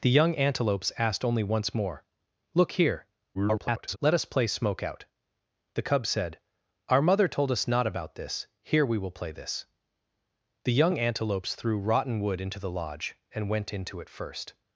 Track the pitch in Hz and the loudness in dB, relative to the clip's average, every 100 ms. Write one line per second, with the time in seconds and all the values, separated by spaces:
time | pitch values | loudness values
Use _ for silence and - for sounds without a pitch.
0 | 127 131 165 160 139 131 113 101 - - | 6 6 4 4 0 2 2 2 -2 0
1 | 113 101 120 117 101 110 - 117 98 76 | 0 2 0 2 2 0 0 -2 -2 -6
2 | _ _ _ _ _ 170 175 - 156 85 | _ _ _ _ _ 0 2 2 0 0
3 | _ _ _ 95 101 107 - 117 - - | _ _ _ -2 0 0 0 -4 -4 0
4 | 143 165 - 139 113 - 110 95 87 - | 2 2 0 0 0 0 0 0 -6 -8
5 | - _ _ _ _ _ _ - - 139 | -18 _ _ _ _ _ _ -6 0 0
6 | 110 110 87 - _ _ _ _ - 131 | 0 -2 -4 -8 _ _ _ _ 2 4
7 | 160 190 190 - 135 123 - 120 113 90 | 6 4 2 2 0 0 0 0 0 -2
8 | 80 - 76 - - _ - 156 131 113 | -8 -10 -8 -8 -12 _ 0 2 2 0
9 | 95 - 85 78 69 - - _ _ _ | -2 -6 -8 -8 -10 -10 -12 _ _ _
10 | _ _ _ _ _ _ - 123 165 151 | _ _ _ _ _ _ 0 4 4 4
11 | 120 113 107 95 - - 117 107 98 117 | 0 0 -2 -2 -4 -4 -2 0 2 0
12 | 127 113 101 90 95 101 95 90 80 76 | 2 -2 0 -2 -4 -4 -6 -4 -6 -8
13 | - - _ 110 101 107 101 98 92 87 | -10 -12 _ -6 -2 -2 -2 -6 -8 -10
14 | 78 - 78 - - _ _ | -14 -10 -10 -10 -14 _ _